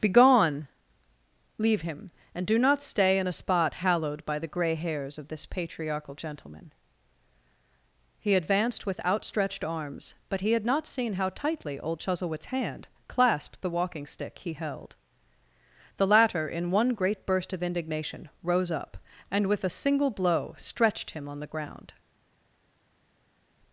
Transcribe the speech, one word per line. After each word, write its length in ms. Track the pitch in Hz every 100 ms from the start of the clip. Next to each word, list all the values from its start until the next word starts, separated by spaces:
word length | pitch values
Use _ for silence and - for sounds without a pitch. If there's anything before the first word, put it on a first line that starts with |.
Begone! 640 | - 208 262 247 165 143 151 _ _ _ _ _ _ _ _ -
Leave 240 | 220 208
him 260 | 170 143 180 _ _
and 140 | 175 180
do 100 | 226
not 240 | 262 285
stay 380 | - - 190 190
in 80 | 185
a 60 |
spot 420 | - - 180 160
hallowed 500 | - 185 170 156 151
by 140 | - 151
the 80 | 160
gray 260 | 180 165
hairs 460 | 160 165 151 139 151
of 80 | 143
this 180 | 156
patriarchal 720 | - - 170 - 156 151 151
gentleman!" 560 | 143 156 151 147 151 165 _ _ _ _ _ _ _ _ _ _ _ _ _ _ _
He 140 | 208
advanced 540 | 190 160 196 233 - 208
with 160 | 185
outstretched 580 | 180 208 - 220 196 -
arms, 520 | 160 165 147 143 - - _
but 140 | 190
he 120 | 202
had 120 | 226
not 220 | 208 294 -
seen 260 | - 240
how 160 | 190 190
tightly 500 | 185 302 320 151 139
old 220 | 156 165
Chuzzlewit's 460 | - 180 170 156
hand 420 | - 262 185 131 - _ -
clasped 520 | - 247 147 - -
the 80 | 185
walking 380 | 170 175 156 147
stick 320 | - 135 -
he 140 | -
held. 420 | 156 160 131 - - _ _ _ _ _ _ _ _ - -
The 100 | 196
latter, 400 | 208 226 165 156
in 240 | 170 175
one 180 | 190 247
great 340 | 233 185 208
burst 260 | - 185 180
of 120 | 175
indignation, 680 | 175 175 160 156 156 - 175 _
rose 300 | 175 180 175
up, 260 | 151 - - - - -
and 160 | 202 196
with 160 | 202
a 60 | 180
single 420 | - 285 277 285
blow, 440 | 208 180 165 131 -
stretched 540 | - - 226 - -
him 160 | 156 143
on 140 | 143
the 60 | 151
ground. 460 | 160 151 - - - _ _ _ _ _ _ _ _ _ _ _ _ _ _ _ _ _